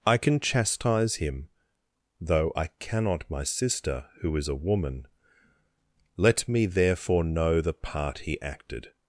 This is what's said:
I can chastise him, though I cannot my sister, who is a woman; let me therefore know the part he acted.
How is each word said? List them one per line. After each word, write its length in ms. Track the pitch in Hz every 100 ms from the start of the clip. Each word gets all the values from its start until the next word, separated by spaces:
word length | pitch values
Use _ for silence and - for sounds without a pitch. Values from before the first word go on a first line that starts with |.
I 120 | - 117
can 220 | - 147
chastise 760 | - 127 110 - 123 110 113
him, 340 | - 76 67 69 _ _ _ _ _ _ _
though 340 | 82 80 80
I 120 | - 80 _
cannot 500 | - 110 110 85 -
my 140 | 71
sister, 600 | 78 - 123 - 76 65 - _
who 140 | 82 78
is 100 | 73
a 80 |
woman; 520 | 69 82 101 73 65 64 _ _ _ _ _ _ _ _ _ _
let 320 | - 107 113 -
me 180 | 120
therefore 580 | 107 95 90 90 - 87
know 380 | 82 80 82 82
the 120 | 82
part 460 | - - 76 71 -
he 220 | - 73
acted. 500 | 73 69 - 58 - _